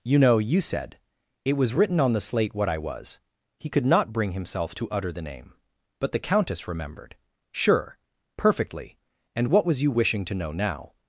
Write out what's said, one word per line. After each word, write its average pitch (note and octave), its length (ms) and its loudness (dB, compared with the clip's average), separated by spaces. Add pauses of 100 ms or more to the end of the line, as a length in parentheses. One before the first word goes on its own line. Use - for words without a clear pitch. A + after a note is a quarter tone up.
You C3+ 140 2
know, B2+ 220 6
you A#2 220 2
said, - 360 -2 (480)
it C#3 80 2
was C3 220 2
written F#3 240 2
on B2+ 140 2
the G#2+ 80 0
slate A2+ 340 0
what G#2 140 0
I E2 80 -2
was" C#2+ 420 -8 (400)
He D3+ 100 -8
could C3+ 160 0
not D#3+ 280 2
bring G#2+ 180 -2
himself F2+ 420 -4
to - 160 -6
utter F#2+ 220 -4
the E2 100 -8
name. C#2+ 320 -12 (460)
But C3+ 120 -2
the A#2+ 60 -2
Countess F#3 480 -2
remembered. D#2 500 -8 (360)
"Sure; - 460 0 (380)
perfectly! E2 600 -2 (380)
And A#2+ 120 0
what F#3 180 4
was C#3 160 0
you D3 80 2
wishing A2+ 360 0
to G2+ 80 -6
know E2+ 180 -4
now?" E2 400 -4 (160)